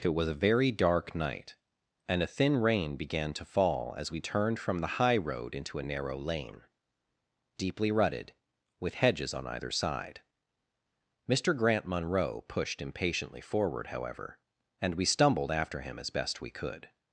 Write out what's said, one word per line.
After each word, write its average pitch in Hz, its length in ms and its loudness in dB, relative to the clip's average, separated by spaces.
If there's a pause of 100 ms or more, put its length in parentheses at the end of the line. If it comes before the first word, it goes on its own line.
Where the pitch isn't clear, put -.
It 85 120 4
was 80 120 2
a 80 60 0
very 113 380 4
dark 87 420 2
night, 71 420 -4 (520)
and 90 160 2
a 78 40 0
thin 139 300 2
rain 107 380 2
began 76 380 -2
to - 120 -8
fall 67 520 2
as 76 140 -6
we 80 80 -4
turned 107 380 0
from 95 220 -2
the 80 180 -4
high 123 200 4
road 64 360 -4
into 69 240 -8
a 71 60 -4
narrow 69 360 -4
lane, 69 440 -6 (960)
deeply 104 340 0
rutted, 85 420 2 (460)
with 90 160 -2
hedges 85 380 2
on 65 140 -6
either 60 240 -6
side. 67 500 -4 (1040)
Mister 131 260 4
Grant 113 320 4
Munro 85 640 0
pushed - 340 -4
impatiently 71 600 -2
forward, 71 480 -2
however, 62 500 -8 (420)
and 92 140 0
we 90 100 0
stumbled 87 460 4
after 78 300 -2
him 65 180 -10
as - 120 -10
best - 300 -4
we 62 100 -10
could. - 380 -8 (240)